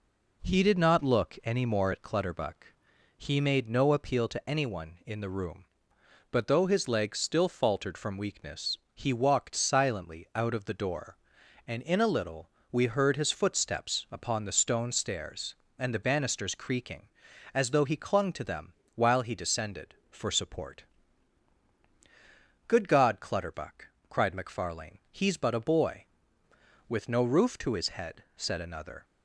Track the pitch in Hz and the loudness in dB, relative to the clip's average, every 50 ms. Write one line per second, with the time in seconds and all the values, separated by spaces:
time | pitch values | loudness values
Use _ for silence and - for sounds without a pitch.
0 | _ _ _ _ _ _ _ _ - - 185 185 190 208 208 180 165 160 170 165 | _ _ _ _ _ _ _ _ -4 2 2 4 4 4 4 6 6 6 6 4
1 | 147 135 123 107 87 _ - - - 117 117 123 127 120 107 101 95 95 85 - | 4 4 4 4 2 _ -6 -10 -6 -2 -2 0 0 0 2 2 2 2 0 -2
2 | - - - 104 95 90 82 - 76 73 - _ - - _ _ _ _ _ _ | -6 -2 -2 -2 -2 -2 -4 -6 -8 -8 -8 _ -20 -20 _ _ _ _ _ _
3 | _ _ _ _ - - 143 139 143 139 139 135 120 110 113 123 135 147 147 143 | _ _ _ _ -4 -2 0 0 2 2 2 0 0 0 2 2 4 4 2 2
4 | - - 131 120 117 110 - - _ - 147 156 147 120 98 82 80 82 87 85 | 0 -2 0 0 0 -2 -4 -8 _ -4 -4 -2 -2 -4 -4 -8 -8 -10 -14 -18
5 | _ - 107 107 104 95 92 98 92 82 80 90 90 _ _ _ _ _ _ _ | _ -10 -8 -6 -6 -6 -4 -4 -4 -6 -8 -12 -20 _ _ _ _ _ _ _
6 | _ _ - - _ _ - 123 107 - 139 165 190 180 202 185 147 127 117 110 | _ _ -20 -20 _ _ -2 -2 2 2 2 2 4 2 2 0 2 0 0 0
7 | 107 107 - - - - - 160 180 175 - - - 113 101 - - 101 87 - | 0 -2 -2 -6 -4 0 2 2 2 2 0 2 2 2 2 0 -4 -8 -10 -6
8 | - 110 98 95 104 104 - - - 73 - - - - - - _ _ _ - | -8 -8 -6 -4 -6 -6 -8 -10 -14 -14 -12 -8 -6 -6 -6 -6 _ _ _ -4
9 | - 139 127 113 123 139 143 123 _ - - - - - - 135 139 135 113 98 | -2 -2 0 2 4 4 4 2 _ -4 -4 -2 0 2 4 4 4 4 0 -2
10 | 90 82 80 82 87 _ _ 113 117 117 117 107 95 - 101 - 104 95 87 78 | -6 -10 -14 -14 -16 _ _ -2 -2 0 -2 -4 -6 -6 -6 -4 -4 -4 -4 -6
11 | - - - _ _ _ _ _ - - - - _ - 117 120 - 156 175 202 | -8 -12 -20 _ _ _ _ _ -20 -20 -20 -20 _ -8 -8 -8 -2 0 2 2
12 | 226 220 170 110 87 85 80 82 82 _ _ _ _ _ - 123 123 117 110 139 | 2 2 2 0 -2 -4 -10 -12 -16 _ _ _ _ _ 2 2 2 2 2 2
13 | 139 139 139 151 151 - - - 208 190 - - - - - - - - - - | 2 2 2 2 -2 -2 0 2 0 0 2 0 -2 -2 -4 -6 -4 -6 -6 -6
14 | - _ 107 - - - 117 107 107 98 - - - - 123 117 117 123 120 - | -6 _ -16 -10 -4 -4 -2 -2 -2 0 0 0 2 2 0 0 -2 -2 -2 -4
15 | - - 98 82 73 76 - - - - - _ _ _ _ - 127 123 113 101 | -2 -2 -6 -6 -8 -10 -10 -10 -12 -12 -12 _ _ _ _ -6 -4 -2 -2 -2
16 | - 127 139 151 139 117 - - 101 92 - - - - 127 127 - - - - | 0 0 0 0 0 -2 -4 -4 -4 -6 -6 -8 -4 -2 -2 -2 -2 -6 -14 -14
17 | - _ _ _ _ - - - - - - 135 135 120 139 147 147 131 156 - | -16 _ _ _ _ -20 -20 -20 -20 -4 -2 -2 0 2 2 2 2 2 0 -4
18 | - - - 202 202 185 - - - - 87 76 85 - _ _ _ _ _ - | -2 2 2 2 2 2 -4 -6 -6 -6 -6 -8 -8 -14 _ _ _ _ _ 4
19 | 113 117 123 131 117 110 117 - 87 - - - 110 107 95 - - _ - _ | 4 6 6 4 2 -2 -6 -6 -2 -2 -2 -2 -2 -6 -8 -12 -14 _ -20 _
20 | _ _ - - - 101 - - 101 _ - - 78 69 - - - _ _ _ | _ _ -14 -6 -4 -2 -2 -2 -4 _ -8 -10 -10 -10 -12 -18 -20 _ _ _
21 | _ _ _ _ _ _ _ _ _ _ _ _ _ _ _ _ _ _ _ _ | _ _ _ _ _ _ _ _ _ _ _ _ _ _ _ _ _ _ _ _
22 | _ _ - - - - - _ _ _ _ _ _ - 226 240 202 - 156 139 | _ _ -20 -20 -20 -20 -20 _ _ _ _ _ _ 4 4 4 4 6 6 6
23 | 131 117 101 - - - 117 98 90 82 - - 73 - _ - - - _ _ | 6 6 4 0 -4 -2 -2 -2 -2 -4 -8 -8 -10 -10 _ -20 -20 -20 _ _
24 | _ _ - - 110 95 87 95 92 - - - 92 87 82 82 78 78 - - | _ _ 0 2 2 2 0 -4 -10 -8 -6 -6 -6 -4 -6 -8 -12 -16 -18 -20
25 | _ _ _ - 190 196 180 - - 120 113 117 113 - 160 160 135 87 - - | _ _ _ -2 -2 -2 0 0 -2 0 0 0 0 2 2 2 2 0 -2 -8
26 | - _ _ _ _ _ _ _ _ _ _ _ _ _ _ _ _ _ 120 107 | -20 _ _ _ _ _ _ _ _ _ _ _ _ _ _ _ _ _ -4 -4
27 | - - 117 120 123 120 131 170 233 247 - - - 139 113 87 - - - - | -2 0 2 2 4 4 4 4 4 2 0 -4 -4 -2 -2 -2 -2 -4 -6 -6
28 | 87 - - - _ _ _ - - - 92 85 85 85 82 78 78 80 - - | -10 -10 -12 -14 _ _ _ -8 -6 -4 -4 -4 -6 -8 -10 -10 -12 -12 -14 -16
29 | _ _ _ _ | _ _ _ _